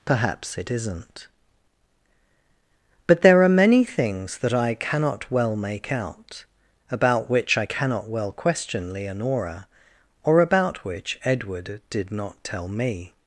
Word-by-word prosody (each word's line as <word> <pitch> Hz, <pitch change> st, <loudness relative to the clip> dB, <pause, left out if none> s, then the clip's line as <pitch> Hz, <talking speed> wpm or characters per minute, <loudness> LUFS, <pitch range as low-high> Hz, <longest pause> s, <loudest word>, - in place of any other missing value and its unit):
Perhaps -, -, -1 dB
it 125 Hz, -, -8 dB
isn't. 110 Hz, -8 st, -7 dB, 1.8 s
But 170 Hz, -1 st, +6 dB
there 185 Hz, -1 st, +10 dB
are 185 Hz, -, +6 dB
many 205 Hz, +7 st, +7 dB
things 95 Hz, -, -4 dB
that 125 Hz, -1 st, -1 dB
I 120 Hz, -1 st, +1 dB
cannot 150 Hz, +5 st, -3 dB
well 120 Hz, -3 st, 0 dB
make 105 Hz, 0 st, -7 dB
out, -, -, -7 dB, 0.4 s
about 125 Hz, -2 st, +1 dB
which 125 Hz, 0 st, +2 dB
I 110 Hz, -, 0 dB
cannot 115 Hz, -1 st, -3 dB
well 110 Hz, -3 st, -5 dB
question 95 Hz, -, -3 dB
Leonora, 100 Hz, -1 st, -5 dB, 0.6 s
or 160 Hz, +3 st, +6 dB
about 185 Hz, +2 st, +1 dB
which -, -, -6 dB
Edward 105 Hz, -5 st, -4 dB
did 100 Hz, -3 st, -5 dB
not 100 Hz, -3 st, -9 dB
tell 90 Hz, -, -7 dB
me. 100 Hz, -4 st, -5 dB
115 Hz, 130 wpm, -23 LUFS, 100-135 Hz, 1.8 s, there